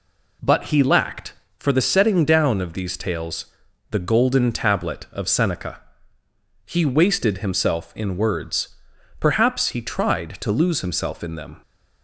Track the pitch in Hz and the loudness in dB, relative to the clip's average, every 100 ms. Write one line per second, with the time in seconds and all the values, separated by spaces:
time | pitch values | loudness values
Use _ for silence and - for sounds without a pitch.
0 | _ _ _ _ 113 156 - 151 131 160 | _ _ _ _ 0 0 4 2 4 4
1 | - - - - _ _ - 127 - 190 | 2 -8 -14 -18 _ _ 0 2 2 2
2 | 214 185 147 160 147 101 90 85 90 - | 4 4 4 4 4 0 -2 -4 -6 -6
3 | - 85 82 - - _ _ _ _ 104 | -6 -4 -6 -8 -12 _ _ _ _ -4
4 | 90 113 127 131 123 110 110 98 82 76 | 2 2 4 4 2 0 0 0 -2 -8
5 | - - 92 - 107 87 - - - _ | -8 -8 -4 0 0 0 -8 -12 -20 _
6 | - _ _ _ _ _ _ 170 151 127 | -20 _ _ _ _ _ _ 0 2 4
7 | 196 - 113 92 101 90 98 85 - - | 2 2 -2 0 -4 -2 -2 -2 -6 -6
8 | 104 90 110 85 80 - - - - - | -4 0 -2 -2 -4 -6 -8 -16 -20 -20
9 | _ - 151 - 240 254 - - 113 - | _ 0 0 2 0 0 -4 -4 -6 -2
10 | 214 87 85 - - 110 180 165 90 - | -2 -2 -4 -6 -2 2 2 0 -4 -4
11 | 80 - 85 80 76 - _ _ _ _ | -4 -6 -8 -8 -10 -16 _ _ _ _